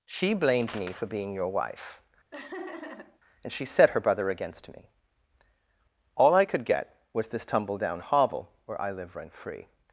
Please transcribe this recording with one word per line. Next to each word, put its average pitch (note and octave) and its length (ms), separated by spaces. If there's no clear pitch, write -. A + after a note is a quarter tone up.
She - 280
blamed B2+ 420
me G2 120
for F#2 180
being G2+ 280
your F#2+ 140
wife, F2 540
and A#2 100
she C#3 120
set - 260
her A2+ 100
brother G2 280
against F2+ 440
me. - 160
All D3 200
I G3 100
could D3 200
get - 300
was A2+ 160
this A2+ 160
tumble G2+ 320
down F2 240
hovel, B2 520
where - 160
I G2+ 100
live F#2 240
rent D#2 180
free. - 340